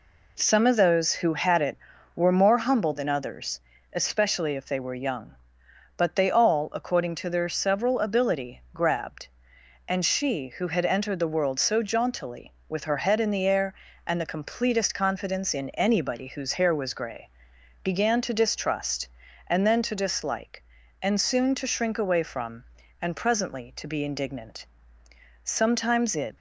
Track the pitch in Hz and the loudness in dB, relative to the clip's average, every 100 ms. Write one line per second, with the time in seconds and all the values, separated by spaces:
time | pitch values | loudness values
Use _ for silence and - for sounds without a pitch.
0 | _ _ _ - - 214 240 226 185 170 | _ _ _ -6 2 4 4 6 6 4
1 | 160 - 170 156 185 170 143 - - - | 2 0 0 2 2 2 2 -4 -20 -20
2 | - - 180 185 196 233 226 254 165 143 | -14 0 4 6 6 6 2 2 2 -2
3 | 143 143 123 - - - _ _ _ 180 | -2 -2 -4 -8 -10 -10 _ _ _ -4
4 | - - 208 - 156 139 - 135 127 127 | -2 0 0 0 -2 -4 -4 -4 -4 -4
5 | 135 123 139 - _ _ _ - - - | -4 -4 -10 -20 _ _ _ -20 -20 -2
6 | 175 - 190 226 233 151 151 151 - 175 | 0 2 4 6 6 4 -2 -8 0 0
7 | 170 165 180 175 175 - 196 202 240 254 | 0 -4 -2 -2 -2 -2 0 0 0 0
8 | 214 226 254 151 123 123 - - 165 127 | 0 2 2 0 -4 -12 -20 0 2 2
9 | - - - _ _ - - _ - 185 | -4 -12 -20 _ _ -20 -20 _ -4 0
10 | 170 - 285 175 131 - 180 170 170 196 | 0 0 0 -2 -4 -6 -4 0 0 0
11 | 214 185 165 160 143 135 - 220 214 226 | 0 -2 0 0 0 0 0 0 0 0
12 | 247 - 131 120 - _ _ 156 156 143 | 0 -4 -10 -12 -16 _ _ -6 -2 0
13 | 175 214 214 202 190 196 196 - - - | 2 2 2 0 2 2 0 -6 -20 -12
14 | - 170 165 156 147 - 247 226 - - | -4 -2 -2 -6 -10 -2 0 2 -2 0
15 | 190 190 190 190 190 139 135 - 202 214 | -2 0 -4 -4 -4 -4 -6 0 2 4
16 | 135 117 127 - 135 - 180 156 131 - | 2 -6 -8 -8 -6 2 2 2 -2 -6
17 | 117 - - _ - - - _ 190 185 | -8 -8 -18 _ -20 -20 -20 _ -2 2
18 | 214 233 240 214 220 - 151 104 - - | 2 2 0 0 0 0 -2 -2 -4 -6
19 | - - - - - 180 202 226 226 196 | -8 -14 -20 -20 -2 2 4 2 0 -2
20 | 190 - 147 113 - - _ - - _ | -2 -2 -4 -6 -8 -20 _ -20 -20 _
21 | 196 202 - 254 262 269 254 - 226 220 | -2 0 0 2 2 0 -2 -2 -2 -2
22 | 196 175 156 131 117 117 - - _ _ | 2 0 0 -6 -8 -10 -18 -20 _ _
23 | 175 170 233 220 196 131 123 - 147 156 | -6 -2 0 0 -2 -6 -12 -12 -6 -4
24 | 147 139 135 131 110 - - _ - - | -2 -2 -4 -6 -12 -16 -18 _ -20 -20
25 | - - - _ - - 226 233 226 240 | -20 -20 -20 _ -8 0 2 2 2 2
26 | 233 165 120 - | 2 0 -4 -6